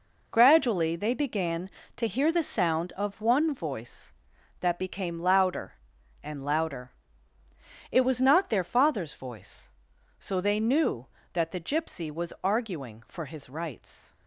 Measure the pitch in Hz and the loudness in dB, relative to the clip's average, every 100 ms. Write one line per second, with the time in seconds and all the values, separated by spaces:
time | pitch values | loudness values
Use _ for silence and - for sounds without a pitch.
0 | _ _ _ 220 247 320 254 185 160 170 | _ _ _ 4 6 6 4 0 0 0
1 | 208 240 277 202 175 165 185 - - - | -2 -2 -2 -2 -2 -2 -6 -12 -20 -6
2 | 226 240 302 330 311 - 175 160 180 - | -4 2 2 2 0 0 2 0 -2 -4
3 | 202 - 220 262 320 277 160 120 120 - | -6 -2 2 2 2 0 -4 -4 -8 -14
4 | - - _ _ _ - 180 175 185 - | -16 -20 _ _ _ -2 -2 0 -4 -4
5 | 180 170 180 190 185 139 120 - _ _ | -6 -2 2 4 4 -2 -10 -16 _ _
6 | _ - 151 147 139 156 160 131 123 _ | _ -14 -10 -6 0 0 0 -6 -12 _
7 | _ _ _ _ _ _ - - - 254 | _ _ _ _ _ _ -20 -20 0 2
8 | 254 240 262 302 254 202 175 240 294 247 | 2 2 4 4 4 -2 2 2 4 2
9 | 156 - 131 110 - - - _ _ _ | -6 -8 -10 -10 -12 -18 -20 _ _ _
10 | _ _ - 185 190 208 220 294 285 123 | _ _ -4 0 0 0 2 2 2 -2
11 | - _ _ - 165 180 160 302 320 - | -8 _ _ -4 -2 -4 -2 -2 -2 -6
12 | 156 151 170 - 190 220 220 160 127 110 | -6 -4 -6 -4 0 0 -2 -6 -6 -12
13 | - - 139 151 131 143 170 113 - - | -12 -8 -8 -8 -10 -6 -6 -8 -16 -18
14 | - _ | -18 _